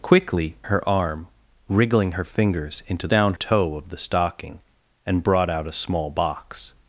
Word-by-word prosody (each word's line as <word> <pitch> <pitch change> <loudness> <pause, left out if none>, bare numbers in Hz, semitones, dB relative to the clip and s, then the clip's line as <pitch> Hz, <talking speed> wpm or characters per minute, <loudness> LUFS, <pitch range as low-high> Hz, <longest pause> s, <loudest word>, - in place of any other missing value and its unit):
Quickly, 90 - +3
her 100 -4 -1
arm, 90 -4 -1 0.4
wriggling 110 -2 +3
her 90 +1 -4
fingers 85 -6 -1
into 90 +1 -5
down 105 -3 +4
toe 90 -4 +1
of 75 - -13
the - - -12
stocking, 85 -1 -2 0.5
and 90 -3 0
brought 90 -1 +3
out 80 -1 -3
a 80 - -9
small 80 -3 -2
box. - - -5
90 Hz, 155 wpm, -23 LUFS, 80-100 Hz, 0.5 s, down